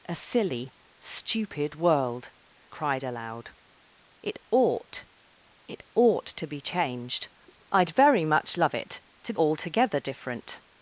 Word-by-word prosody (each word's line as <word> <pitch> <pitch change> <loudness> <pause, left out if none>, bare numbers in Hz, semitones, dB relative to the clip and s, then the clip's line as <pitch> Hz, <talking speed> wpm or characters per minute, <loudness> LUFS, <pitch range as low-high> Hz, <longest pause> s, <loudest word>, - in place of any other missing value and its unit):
"A 170 - -3
silly, 150 - -1 0.3
stupid 150 -10 0
world!" 140 -7 +1 0.4
cried 140 -3 -2
aloud. 115 -2 -8 0.7
"It - - -6
ought - - +2 0.6
it - - -12
ought 230 -1 +5
to 160 - -2
be 145 -1 -9
changed. 125 -8 -2 0.5
I'd 180 -3 +5
very 230 - +6
much 155 0 +2
love - - +3
it - - -5 0.2
to 235 - -4
altogether 160 - +2
different." 130 -3 -7
150 Hz, 115 wpm, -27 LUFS, 130-180 Hz, 0.7 s, very